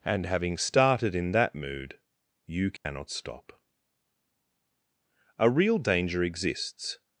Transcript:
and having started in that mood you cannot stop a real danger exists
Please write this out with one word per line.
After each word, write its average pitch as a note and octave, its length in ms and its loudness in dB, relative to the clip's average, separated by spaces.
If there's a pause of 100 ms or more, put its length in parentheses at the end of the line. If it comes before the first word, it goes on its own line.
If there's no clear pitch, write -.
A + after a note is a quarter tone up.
and F#2+ 220 0
having F2 320 0
started C3 560 2
in F2 180 -2
that A2 220 2
mood C#2 440 -8 (500)
you F2+ 240 -2
cannot C#2+ 380 -10
stop - 440 -12 (1800)
a A2 120 4
real F#3+ 280 4
danger F2+ 460 2
exists - 760 -4 (200)